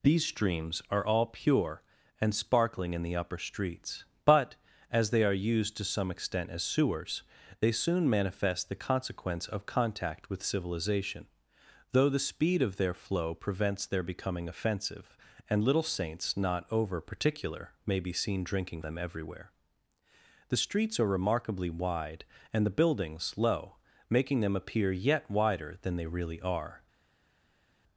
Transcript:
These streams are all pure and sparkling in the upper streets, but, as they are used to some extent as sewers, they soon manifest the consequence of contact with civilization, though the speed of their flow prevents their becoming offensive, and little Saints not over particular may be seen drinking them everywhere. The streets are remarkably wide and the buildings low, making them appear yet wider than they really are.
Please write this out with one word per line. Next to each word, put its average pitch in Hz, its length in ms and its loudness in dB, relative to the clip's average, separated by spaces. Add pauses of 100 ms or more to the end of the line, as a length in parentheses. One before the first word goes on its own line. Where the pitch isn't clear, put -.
These 156 220 6
streams 82 640 -2
are 104 160 0
all 113 220 4
pure 90 560 0 (360)
and 107 140 2
sparkling 117 600 2
in 85 100 -2
the 85 120 -2
upper 85 220 -4
streets, - 680 -6 (220)
but, 147 300 6 (340)
as 113 220 2
they 113 120 4
are 101 100 4
used 104 440 0
to 101 80 -4
some 95 240 -2
extent 90 400 -4
as 87 140 -6
sewers, 92 580 -2 (380)
they 113 120 4
soon 170 380 2
manifest 98 580 2
the - 80 -4
consequence 95 720 -4
of - 200 -8
contact 101 600 -2
with 95 140 -4
civilization, 90 840 -4 (640)
though 135 180 6
the 135 100 2
speed 170 440 2
of 101 140 -2
their 90 180 2
flow 82 400 -2
prevents 101 500 -2
their 92 180 -2
becoming 87 460 -4
offensive, - 680 -4 (320)
and 104 160 4
little 143 200 4
Saints - 520 -4
not 90 360 0
over 101 280 0
particular - 760 -4 (120)
may 95 140 0
be 90 140 -4
seen 95 300 -2
drinking 90 380 -4
them 78 160 -6
everywhere. 82 540 -8 (960)
The 123 100 0
streets 220 420 0
are 110 80 4
remarkably 95 640 0
wide 82 540 -4 (280)
and 107 140 4
the 101 100 0
buildings 98 640 0
low, 98 380 0 (340)
making 127 300 2
them 101 160 2
appear 95 360 0
yet 120 380 0
wider 95 540 0
than 90 140 0
they 82 100 -2
really 82 340 -4
are. 82 400 -4 (1160)